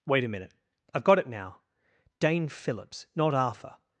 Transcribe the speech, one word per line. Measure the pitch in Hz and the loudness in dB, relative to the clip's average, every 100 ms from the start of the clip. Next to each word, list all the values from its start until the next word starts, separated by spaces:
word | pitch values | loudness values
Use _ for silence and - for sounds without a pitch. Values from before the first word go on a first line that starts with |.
| - | 2
Wait | 135 | 0
a | 123 | 0
minute, | 101 92 _ _ _ _ | -6 -10 _ _ _ _
I've | 147 | 0
got | 151 196 | 4 4
it | 143 | 4
now! | 110 92 - _ _ _ _ _ _ | -10 -12 -16 _ _ _ _ _ _
Dane | 156 170 156 | 0 2 -2
Phillips, | - - 110 - - - | -4 -6 -6 -10 -18 -10
not | - 156 | 0 2
Arthur! | 139 123 107 - - _ _ | 2 0 -4 -16 -20 _ _